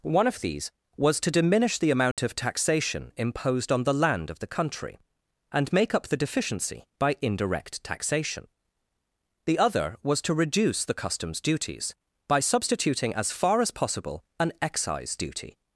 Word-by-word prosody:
One 185 +6 +3
of 250 -2 0
these 75 -3 -4 0.3
was 150 +2 +4
to 175 - +1
diminish 190 +7 +4
the 160 -3 +3
amount 125 -2 +2
of 120 -1 -2
taxation 120 - 0
imposed 125 +1 -1
on 125 - +3
the 140 +2 +3
land 140 - +2
of 85 - -11
the - - -10
country, - - -4 0.5
and 140 -1 0
make 200 +5 +3
up - - +1
the 150 - 0
deficiency 145 - -2 0.2
by 140 0 +2
indirect 100 -5 -2
taxation; 150 0 -2 1.0
the - - +2
other 115 - +2
was 145 +1 +1
to 165 -2 0
reduce 185 +6 +2
the - - -3
customs 80 -2 -3
duties 155 0 -2 0.3
by 145 -1 +5
substituting 150 - +2
as 110 -1 0
far 210 +6 +3
as 235 - +3
possible - - -4 0.2
an - - +2
excise - - -2
duty. - - -8
145 Hz, 160 wpm, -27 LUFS, 120-170 Hz, 1.0 s, by